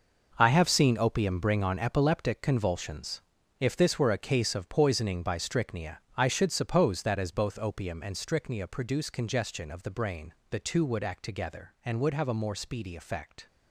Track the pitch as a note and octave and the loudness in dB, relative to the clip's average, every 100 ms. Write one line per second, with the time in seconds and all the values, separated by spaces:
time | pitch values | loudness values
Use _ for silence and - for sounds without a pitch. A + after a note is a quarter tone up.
0 | _ _ _ - A#2 D#3 F3 - C#3 A2+ | _ _ _ 4 6 8 6 6 6 6
1 | A2+ - G2+ F2+ G#2+ G#2 F#2+ F#2 A#2+ D3+ | 2 2 0 2 2 2 2 0 0 2
2 | C#3+ E3+ - G#2+ - B2+ G2+ - - D2 | 2 2 -2 -2 0 2 2 0 -6 -10
3 | - - _ _ _ _ B2+ - F3+ - | -10 -12 _ _ _ _ -2 4 2 4
4 | C3 G2 - C3 A2+ G#2 F2+ - D3 A#2 | 2 2 0 0 0 -4 -2 4 4 4
5 | A2 F2+ E2+ F2 - C3+ - F2+ D#2 - | 0 -2 -2 -4 -2 -4 -4 -8 -10 -14
6 | _ - B2+ - F#3+ - - - D3 F2+ | _ 0 0 2 0 0 0 4 4 2
7 | A2 G2 F2+ - G#2 - A2 - F#2 E2 | -2 0 -2 0 -2 -2 -6 -4 -6 -6
8 | G2+ F#2+ - D#3+ - A2+ F2+ - A#2+ C#3 | -8 -8 -4 -4 -4 -6 -6 -8 -4 -4
9 | - - A2+ B2+ G#2 - D#2 E2+ G#2 F#2+ | -4 -6 -2 -2 -2 -8 -10 -8 -8 -4
10 | G#2+ E2+ D#2+ - _ G#2+ - E3+ D3+ A2 | -4 -4 -12 -18 _ -8 -2 0 0 -2
11 | G#2 - - G2+ E2+ F2 E2+ _ A#2+ A#2 | -4 -6 -8 -6 -6 -8 -18 _ -6 -2
12 | D3 C#3+ C3+ A2 G#2+ G2+ - B2 F#2+ E2+ | 0 0 -2 0 -2 -4 -8 -8 -8 -12
13 | - E2+ D2+ - - _ _ | -8 -10 -10 -20 -20 _ _